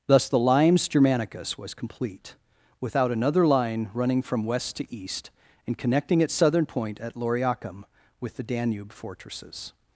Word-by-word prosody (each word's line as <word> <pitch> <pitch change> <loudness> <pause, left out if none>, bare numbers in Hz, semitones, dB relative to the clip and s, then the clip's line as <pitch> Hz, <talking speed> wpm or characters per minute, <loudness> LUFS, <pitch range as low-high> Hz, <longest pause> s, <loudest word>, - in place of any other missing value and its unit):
Thus 135 -1 +6
the 130 - +2
limes 145 +8 +5
Germanicus 130 -7 +1
was - - -10
complete, - - -9 0.4
without 125 +1 0
another 145 +10 +3
line 115 -6 +1
running 125 +1 0
from 125 -4 -3
west 125 +1 -3
to - - -8
east, 95 -5 -8 0.4
and 120 - -3
connecting 145 +7 +1
its 160 - +1
southern 165 0 +4
point 110 -7 -6
at 115 +1 -9
Lauriacum 120 -4 -3 0.4
with - - -8
the - - -7
Danube 115 -4 -4
fortresses. 110 - -12
125 Hz, 150 wpm, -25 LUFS, 115-135 Hz, 0.4 s, Thus